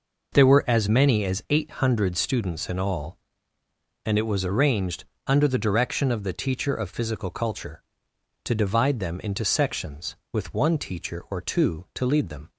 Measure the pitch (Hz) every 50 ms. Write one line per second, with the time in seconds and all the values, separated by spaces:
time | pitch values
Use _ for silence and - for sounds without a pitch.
0 | _ _ _ _ _ _ - 143 135 131 139 139 - - 120 113 104 101 110 123
1 | 139 143 120 107 101 95 95 - - _ 147 156 - - - - 135 131 123 107
2 | 104 92 87 - - - 131 123 98 92 82 78 - - 92 92 95 98 92 78
3 | 76 90 - _ _ _ _ _ _ _ _ _ _ _ _ _ _ _ _ _
4 | _ 110 107 104 110 113 104 98 92 90 95 113 147 147 123 101 95 90 - -
5 | - _ _ _ _ - 135 147 147 139 127 113 107 107 98 113 123 - - -
6 | 143 131 120 110 98 95 90 - - 135 131 - - 143 135 - 101 - - -
7 | 117 110 113 - - 90 - - 123 113 107 - - 85 76 - _ _ _ _
8 | _ _ _ _ _ _ _ _ _ - 120 107 104 95 101 113 123 143 139 113
9 | 95 85 85 90 - 101 98 - 110 - - - 143 135 - - - 80 73 73
10 | - - - _ _ _ - 110 - - - 104 123 165 170 147 - - 92 82
11 | - - 85 85 - _ 95 90 - - - 175 160 104 80 78 - _ _ -
12 | 131 131 143 151 117 82 78 71 73 - _